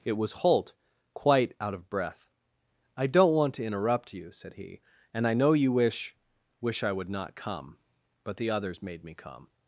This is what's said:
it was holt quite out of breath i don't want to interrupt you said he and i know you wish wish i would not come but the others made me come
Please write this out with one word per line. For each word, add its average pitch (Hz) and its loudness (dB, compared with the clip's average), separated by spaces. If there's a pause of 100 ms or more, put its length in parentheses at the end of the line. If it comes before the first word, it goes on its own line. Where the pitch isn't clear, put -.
it 117 -2
was 107 -2
holt 156 2 (400)
quite 135 2
out 104 -4
of 87 -12
breath 92 -6 (640)
i 131 -2
don't 165 6
want 147 2
to 123 -6
interrupt 110 -2
you 87 -12
said - -16
he 92 -16 (340)
and 113 0
i 113 2
know 135 6
you 139 4
wish 120 0 (460)
wish 117 -4
i 101 0
would 92 -4
not 98 -6
come 80 -10 (440)
but 104 -8
the 113 -2
others 101 -4
made 87 -10
me 82 -14
come 64 -18 (180)